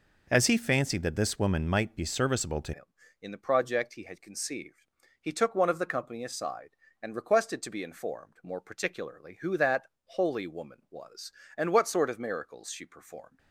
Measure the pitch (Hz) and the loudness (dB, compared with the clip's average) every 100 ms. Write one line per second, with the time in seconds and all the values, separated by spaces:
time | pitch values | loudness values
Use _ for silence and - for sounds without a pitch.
0 | _ _ _ 127 123 233 - 135 135 95 | _ _ _ 4 6 2 4 2 2 0
1 | 85 80 107 - 101 82 80 98 110 - | 0 2 0 2 2 4 4 2 0 -4
2 | - - 131 131 87 76 71 78 - _ | -4 0 0 0 0 -4 -4 -10 -12 _
3 | - _ 101 101 - 131 123 120 123 - | -20 _ -14 -10 2 2 4 -2 -2 -10
4 | 92 90 107 95 - 127 - _ _ _ | -16 -16 -14 -8 -6 -8 -10 _ _ _
5 | _ _ 156 151 226 190 175 165 180 131 | _ _ -8 0 2 4 2 2 -2 -2
6 | - 117 123 - 82 58 65 _ _ _ | -4 -10 -8 -4 -6 -6 -14 _ _ _
7 | 113 113 - 220 220 147 - 107 85 80 | -8 -8 4 2 4 -8 -6 -6 -8 -6
8 | 104 62 - _ 90 90 - - 131 - | -6 -6 -12 _ -8 -8 -8 -4 -4 -4
9 | 85 - 82 95 170 180 139 131 - _ | -10 -10 -20 -8 -4 2 4 2 -2 _
10 | _ - 175 120 90 80 76 62 _ 78 | _ 0 2 2 -4 -8 -12 -16 _ -16
11 | - - - - - - 165 208 214 185 | -14 -16 -16 -18 -14 -4 4 4 4 2
12 | 135 110 117 87 - 58 - - 85 76 | 2 0 -4 -6 -8 -14 -14 -12 -14 -18
13 | - 80 - _ _ | -16 -16 -16 _ _